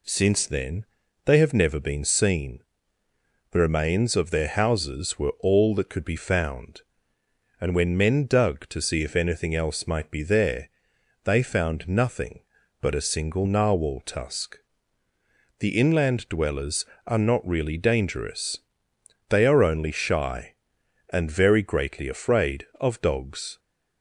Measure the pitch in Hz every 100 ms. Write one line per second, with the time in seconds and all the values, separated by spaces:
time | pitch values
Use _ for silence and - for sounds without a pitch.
0 | - - 98 101 - 71 65 90 - _
1 | _ _ - 151 156 120 80 76 71 73
2 | 71 - 104 87 67 60 _ _ _ _
3 | _ _ _ _ _ 90 82 78 80 92
4 | 117 98 82 78 76 - 110 113 76 67
5 | 87 - 73 - 95 98 110 101 92 -
6 | 80 80 - 92 78 65 62 - _ _
7 | _ _ _ _ _ _ 87 87 87 90
8 | 104 139 135 127 110 69 - 80 - 80
9 | 76 87 85 80 82 80 80 - - 80
10 | - 76 78 107 92 60 - _ _ _
11 | _ _ - 110 127 120 82 78 78 101
12 | 123 - 62 - _ _ _ _ 67 71
13 | - 80 78 92 98 101 107 95 78 64
14 | - - 62 - - - _ _ _ _
15 | _ _ _ _ _ _ 107 107 143 160
16 | 139 120 - 80 76 71 71 - - -
17 | - 113 107 120 90 85 76 82 92 117
18 | 95 67 53 - - - _ _ _ _
19 | _ _ _ 104 123 147 90 78 78 -
20 | - 85 67 64 - _ _ _ _ _
21 | _ 92 80 80 95 107 98 78 69 -
22 | 67 - - 117 76 69 - _ 131 117
23 | 85 67 67 - - - _ _ _ _